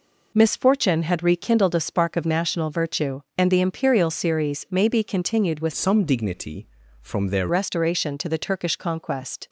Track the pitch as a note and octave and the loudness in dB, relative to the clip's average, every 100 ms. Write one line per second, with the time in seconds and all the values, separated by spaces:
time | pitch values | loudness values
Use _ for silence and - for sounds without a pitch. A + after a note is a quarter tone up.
0 | _ _ _ G#3+ A3 - B3+ C#4 G3+ D#3+ | _ _ _ 4 4 4 2 2 2 0
1 | D#3+ F3 F3 F3 - A#3 F#3+ E3 - - | 0 0 2 0 2 2 2 0 -2 0
2 | E3+ F3 D#3+ D#3+ E3+ E3+ D#3 D3+ E3 - | 0 0 0 0 -2 -2 -2 -2 -4 -2
3 | C#3+ C3+ _ - F3+ F3+ F#3 - C4+ A#3+ | -4 -4 _ 0 2 4 2 0 2 4
4 | E3 - E3+ D#3 D3 C#3+ - F#3 G#3+ A3+ | 2 0 -2 0 -2 -4 -4 0 2 0
5 | G#3 F#3 F3 A3 F#3+ D3+ D#3 - F#3+ G#3+ | 0 -2 0 0 0 0 -4 -2 0 2
6 | D3+ B2 G#2+ F2 D#2+ D#2+ - _ - - | 2 0 0 -4 -8 -10 -14 _ -20 -20
7 | - G#2+ G2 F#2+ F2+ F3 G3+ E3+ E3 F3 | -8 -4 0 0 0 -2 -2 -2 -2 -2
8 | D#3 C#3+ D#3 D#3 - F#3+ E3 - F3 D#3+ | -4 -6 -6 -6 -4 -4 -4 -4 -4 -6
9 | - C3+ C3 - - | -6 -8 -8 -14 -16